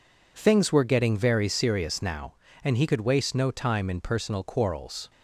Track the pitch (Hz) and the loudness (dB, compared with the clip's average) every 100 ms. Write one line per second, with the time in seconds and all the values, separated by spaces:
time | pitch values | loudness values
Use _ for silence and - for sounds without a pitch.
0 | _ _ _ - 208 214 180 151 120 123 | _ _ _ 0 4 4 4 2 4 2
1 | 117 107 120 113 104 - 123 101 78 - | 2 2 2 2 0 0 0 0 -2 -4
2 | 98 76 69 _ _ - 147 120 156 135 | -6 -6 -10 _ _ -8 -2 0 0 0
3 | 107 135 - 127 135 - 123 107 95 90 | 2 0 0 -2 -2 -2 -2 0 -2 -4
4 | - 113 - 101 - - 101 76 69 - | -4 -4 -2 -6 -4 -2 -2 -2 -10 -12
5 | - _ | -14 _